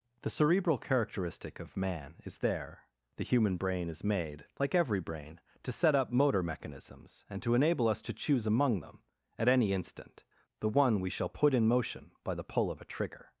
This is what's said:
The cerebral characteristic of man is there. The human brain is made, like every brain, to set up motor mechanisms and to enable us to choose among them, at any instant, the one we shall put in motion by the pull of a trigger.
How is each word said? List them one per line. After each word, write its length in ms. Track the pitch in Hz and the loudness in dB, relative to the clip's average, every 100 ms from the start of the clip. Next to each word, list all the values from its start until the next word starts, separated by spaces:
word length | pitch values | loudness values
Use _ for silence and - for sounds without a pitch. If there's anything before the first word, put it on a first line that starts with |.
| _ _ | _ _
The 80 | - | -6
cerebral 480 | - 151 190 175 139 | 0 2 4 2 -2
characteristic 800 | - 127 107 - 87 - 82 - | 2 0 0 -2 -4 -4 -12 -10
of 180 | 85 - | -8 -2
man 440 | 95 85 71 85 | -2 -2 -8 -12
is 140 | 95 - | -10 -2
there. 500 | 117 87 71 80 _ _ _ - | 0 0 -4 -12 _ _ _ -8
The 60 | |
human 340 | - 123 107 90 | 0 2 4 2
brain 320 | 95 92 85 | 0 0 -2
is 140 | 80 | -2
made, 420 | 101 101 80 76 - - | -2 0 -2 -8 -16 -6
like 140 | 139 | -2
every 260 | 175 147 101 | 0 0 -2
brain, 420 | 85 80 73 - _ _ | -2 -8 -10 -16 _ _
to 80 | - | -6
set 240 | - 165 | 2 4
up 160 | 143 117 | 4 2
motor 300 | 123 143 104 | 2 4 2
mechanisms 840 | 85 76 - 71 - 69 - - _ | 0 -4 -8 -12 -12 -14 -16 -20 _
and 120 | 98 | -4
to 100 | 117 | 0
enable 340 | 120 151 156 113 | 2 4 2 2
us 140 | 110 | 0
to 100 | - | -4
choose 340 | 107 - 135 107 | -6 0 2 2
among 340 | 113 139 101 | 2 2 0
them, 220 | 71 - _ _ _ - | -4 -18 _ _ _ 0
at 100 | 117 | 2
any 260 | 127 104 | 4 2
instant, 500 | 95 87 - - - _ _ _ _ | 0 -4 -10 -16 -20 _ _ _ _
the 100 | 110 | 0
one 300 | 117 131 104 | 2 4 2
we 100 | 92 | 0
shall 200 | - 92 | -2 -4
put 240 | - 147 | 2 2
in 140 | 131 110 | 4 4
motion 440 | 123 120 - 80 _ | 4 0 -8 -14 _
by 120 | - | -4
the 80 | 85 | -4
pull 280 | - - 98 | -2 0 0
of 100 | 76 | -4
a 40 | |
trigger. 440 | - - 101 - - _ | -10 -6 -6 -6 -20 _